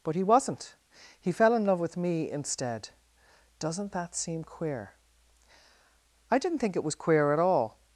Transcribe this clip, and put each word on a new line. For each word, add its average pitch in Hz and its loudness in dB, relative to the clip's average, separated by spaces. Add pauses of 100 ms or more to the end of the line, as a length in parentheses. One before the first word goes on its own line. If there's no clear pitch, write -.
But 156 -4
he 190 0
wasn't. 214 2 (440)
He 185 -2
fell 226 6
in 226 2
love 190 2
with 170 -4
me 175 -2
instead. 123 -6 (680)
Doesn't 190 -4
that 175 -6
seem 165 -4
queer?" 135 -6 (1300)
I 247 4
didn't 339 -2
think 196 -4
it 175 0
was 147 -4
queer 151 2
at 151 2
all. 165 0 (140)